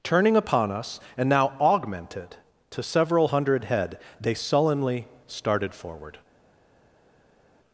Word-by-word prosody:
Turning 190 +6 +4
upon 160 - +2
us 105 +5 -8 0.2
and 130 +1 0
now 135 -1 +4
augmented 110 - -1 0.3
to - - -7
several 165 -1 +2
hundred 140 -4 0
head, - - -3 0.2
they 115 +1 -1
sullenly 125 0 0 0.2
started 105 -3 -2
forward. 80 -3 -15
135 Hz, 110 wpm, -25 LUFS, 105-155 Hz, 0.3 s, Turning